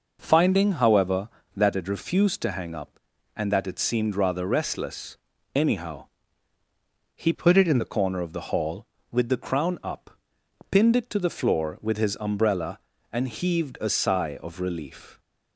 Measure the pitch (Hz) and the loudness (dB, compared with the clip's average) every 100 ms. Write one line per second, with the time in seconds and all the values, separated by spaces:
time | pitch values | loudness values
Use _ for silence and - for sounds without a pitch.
0 | _ _ - 160 185 190 202 156 117 104 | _ _ 4 6 6 4 2 2 4 6
1 | 92 92 107 _ _ - 104 95 87 101 | 4 0 -4 _ _ 2 2 2 -4 -6
2 | - 185 202 - 110 95 87 80 73 _ | -2 2 2 0 -4 -4 -6 -8 -12 _
3 | _ _ _ - 104 98 92 87 - 113 | _ _ _ -6 0 0 0 -6 -4 -2
4 | 110 98 92 87 92 131 151 - 73 - | -2 0 0 0 0 -2 -2 -6 -6 -8
5 | - - _ _ _ 139 156 98 85 78 | -16 -18 _ _ _ -2 0 0 -4 -10
6 | - _ _ _ _ _ _ _ _ _ | -16 _ _ _ _ _ _ _ _ _
7 | _ _ 165 156 170 180 180 135 90 113 | _ _ -2 2 4 4 4 2 0 -2
8 | 95 92 85 85 - 92 78 90 - _ | 0 -2 -4 -6 -2 -2 -2 -6 -14 _
9 | _ 120 120 127 - 139 170 180 95 76 | _ -2 0 -2 0 -2 -2 -4 -8 -10
10 | - _ _ _ _ _ - 196 226 247 | -14 _ _ _ _ _ 0 4 4 4
11 | 240 202 175 - 120 82 78 - 107 104 | 0 -2 -2 0 0 2 -2 -4 -4 0
12 | 107 98 104 104 110 95 80 95 _ _ | -2 -2 -4 2 2 2 -4 -8 _ _
13 | _ 120 127 - 180 170 147 - 107 - | _ -6 -6 -4 -2 0 -2 -4 -4 -2
14 | - 92 80 71 85 85 90 85 69 - | 0 0 -2 -6 -10 -4 -4 -4 -8 -14
15 | - - _ _ _ | -20 -20 _ _ _